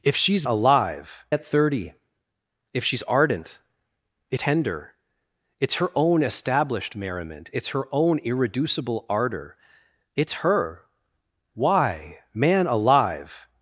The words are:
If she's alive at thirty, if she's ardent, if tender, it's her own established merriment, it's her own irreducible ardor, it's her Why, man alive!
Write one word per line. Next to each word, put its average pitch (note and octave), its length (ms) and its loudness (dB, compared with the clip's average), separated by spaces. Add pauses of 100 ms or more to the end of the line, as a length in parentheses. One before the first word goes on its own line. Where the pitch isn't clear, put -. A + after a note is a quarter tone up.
If C#3+ 120 2
she's F#3 320 2
alive A2 880 2
at D3 140 -4
thirty, C#3+ 460 0 (800)
if B2 100 -2
she's - 200 -2
ardent, A#2+ 560 0 (760)
if C3 80 -4
tender, B2+ 600 -2 (640)
it's - 160 0
her - 180 -2
own D#3+ 300 2
established B2+ 720 -2
merriment, F2 580 -8
it's - 160 -4
her C3+ 220 -4
own D#3+ 280 2
irreducible A#2+ 880 -2
ardor, G#2 480 -4 (600)
it's - 180 -2 (120)
her F#2 380 0 (680)
Why, A2+ 680 0 (140)
man F3 320 2
alive! A2 840 0 (140)